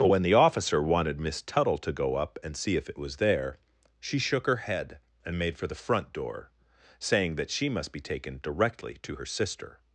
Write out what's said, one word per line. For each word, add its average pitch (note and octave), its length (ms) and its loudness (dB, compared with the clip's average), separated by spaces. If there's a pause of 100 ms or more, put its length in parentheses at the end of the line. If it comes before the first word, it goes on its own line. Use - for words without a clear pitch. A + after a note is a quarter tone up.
But - 60 6
when F#2+ 180 6
the F2+ 100 4
officer A2+ 480 6
wanted D#2 380 2
Miss D#2 220 -4
Tuttle A2+ 380 0
to - 120 -4
go C2+ 240 -2
up C#2 260 -4
and D#2 140 -10
see F2+ 220 -2
if C#2+ 120 -4
it - 80 -12
was C#2+ 200 -10
there, C#2+ 400 0 (420)
she - 180 -4
shook C3 300 0
her B2+ 160 0
head D#2+ 380 -6 (240)
and E2+ 120 -4
made E2+ 200 -2
for F2+ 100 -6
the - 80 -6
front - 380 -2
door, A#1 380 -8 (500)
saying F#2 340 2
that D2+ 160 -4
she C#3+ 180 -2
must F2+ 220 -4
be D2 80 -10
taken C2+ 420 -8
directly D2+ 520 -2 (100)
to - 140 -8
her - 100 -10
sister." - 560 -6 (140)